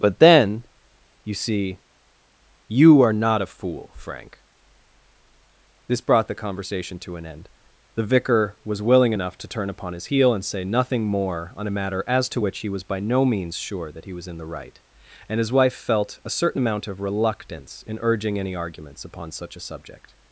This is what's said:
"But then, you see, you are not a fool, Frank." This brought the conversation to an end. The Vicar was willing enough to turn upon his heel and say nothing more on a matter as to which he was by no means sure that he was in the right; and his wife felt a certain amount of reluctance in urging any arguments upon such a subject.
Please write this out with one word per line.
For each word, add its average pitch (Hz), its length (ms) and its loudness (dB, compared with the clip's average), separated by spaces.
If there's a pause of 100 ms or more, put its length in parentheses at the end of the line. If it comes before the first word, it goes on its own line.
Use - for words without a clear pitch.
"But 104 160 2
then, 120 480 8 (580)
you 104 120 -6
see, 98 420 -2 (880)
you 143 340 8
are 113 120 6
not 110 300 2
a 90 100 -8
fool, 80 420 -8
Frank." - 440 -14 (1500)
This 123 140 -2
brought 113 260 4
the 104 80 -6
conversation 95 640 -6
to 87 180 -10
an 82 80 -10
end. 80 240 -14 (460)
The 110 120 -2
Vicar 113 580 2
was 104 160 -4
willing 120 320 4
enough 92 260 -4
to - 100 -14
turn 101 200 -4
upon 92 240 -8
his 87 140 -10
heel 135 260 4
and 101 120 -2
say 95 200 -6
nothing 117 400 -2
more 95 520 -2
on 104 120 -6
a 101 80 -4
matter 95 320 -4
as 127 220 0
to 123 100 -4
which 104 220 -2
he 104 100 -6
was 98 140 -6
by 95 160 -4
no 123 260 2
means 95 320 -2
sure 85 340 -8
that 82 140 -16
he 95 80 -10
was 87 140 -10
in 85 100 -10
the 80 80 -10
right; 73 340 -12 (480)
and 113 120 -2
his 110 120 0
wife 131 220 4
felt - 500 -2
a - 60 -10
certain 160 320 -2
amount 107 240 -2
of 98 140 -8
reluctance 98 880 -4
in 110 100 -8
urging 107 400 -2
any 95 160 -4
arguments 82 500 -10
upon 87 280 -12
such - 240 -12
a 85 100 -14
subject. - 480 -16 (180)